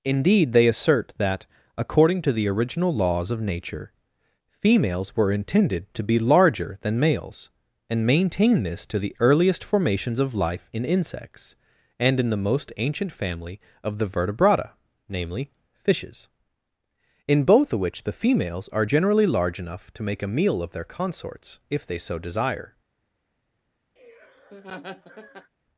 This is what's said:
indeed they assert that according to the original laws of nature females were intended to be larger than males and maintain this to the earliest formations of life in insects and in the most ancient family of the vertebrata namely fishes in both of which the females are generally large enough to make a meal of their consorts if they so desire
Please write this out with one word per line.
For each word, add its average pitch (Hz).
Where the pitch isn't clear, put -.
indeed 135
they 120
assert 120
that 95
according 160
to 139
the 110
original 127
laws 90
of 117
nature 92
females 107
were 101
intended 101
to -
be 113
larger 117
than 107
males 117
and 113
maintain 175
this 85
to 104
the 98
earliest 160
formations 120
of 135
life 87
in 117
insects -
and 127
in 120
the 107
most 101
ancient 151
family 87
of 104
the 107
vertebrata 101
namely 92
fishes -
in 147
both 233
of 110
which 92
the 98
females 95
are 107
generally 190
large 90
enough 95
to -
make 104
a 101
meal 123
of 85
their 85
consorts -
if 143
they 87
so 82
desire 90